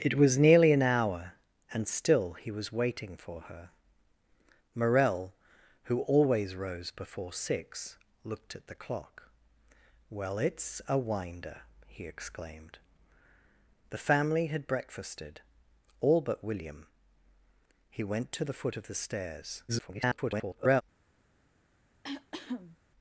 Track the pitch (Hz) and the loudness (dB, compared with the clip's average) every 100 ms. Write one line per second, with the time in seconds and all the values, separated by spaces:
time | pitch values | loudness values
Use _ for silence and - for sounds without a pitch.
0 | 143 135 143 127 151 170 165 143 131 123 | 0 6 6 8 10 10 10 6 4 4
1 | 110 87 90 - _ _ _ 117 107 - | 2 -2 -10 -18 _ _ _ -4 -4 -2
2 | - 143 90 82 117 104 104 110 123 - | 4 4 4 -6 -8 -8 -6 -2 -2 -2
3 | 101 87 - 85 - 85 87 _ _ _ | -12 -12 -12 -12 -12 -16 -18 _ _ _
4 | _ _ _ _ _ _ _ 117 117 127 | _ _ _ _ _ _ _ -2 4 6
5 | 131 90 95 _ _ - _ _ - 123 | 4 0 -6 _ _ -20 _ _ -2 -2
6 | - 143 143 113 98 92 95 87 87 - | 4 4 6 4 0 -4 -6 -6 -10 -12
7 | - - 87 - - 110 - - - - | -12 -8 -10 -8 -4 -4 -4 -14 -14 -18
8 | _ _ 110 107 _ - - - - 113 | _ _ -8 -8 _ -18 -16 -16 -8 -8
9 | - - - _ _ _ _ - _ _ | -8 -20 -20 _ _ _ _ -20 _ _
10 | _ 104 95 101 147 - - - - 135 | _ -6 -4 0 -2 -2 -12 -12 -2 -2
11 | 113 104 87 87 80 - - - - - | 0 -2 -2 -10 -12 -14 -20 -20 -20 -14
12 | 82 - - - 82 78 82 - _ _ | -12 -12 -14 -10 -12 -12 -18 -20 _ _
13 | _ _ _ _ _ _ _ _ _ 104 | _ _ _ _ _ _ _ _ _ -6
14 | - 147 147 160 165 151 139 131 - - | 2 2 4 0 0 -4 -2 -4 -4 -12
15 | 92 - 76 - _ _ _ _ _ _ | -12 -12 -14 -16 _ _ _ _ _ _
16 | 131 165 131 - 104 104 80 73 78 _ | 4 4 2 -6 -4 -6 -6 -14 -20 _
17 | _ _ _ _ _ _ _ _ _ - | _ _ _ _ _ _ _ _ _ -8
18 | 101 107 127 - 147 - 127 110 104 107 | -2 -2 -4 -6 -6 -4 -4 -6 -10 -10
19 | - 107 90 76 - - - 117 - 92 | -6 -6 -6 -10 -12 -14 -6 -6 -6 -2
20 | 123 123 123 104 101 - 127 131 - _ | -2 0 -2 -2 -6 0 2 2 0 _
21 | _ _ _ _ _ _ _ _ _ _ | _ _ _ _ _ _ _ _ _ _
22 | - 277 _ - - 240 175 165 _ _ | -12 -12 _ -16 -10 -10 -10 -20 _ _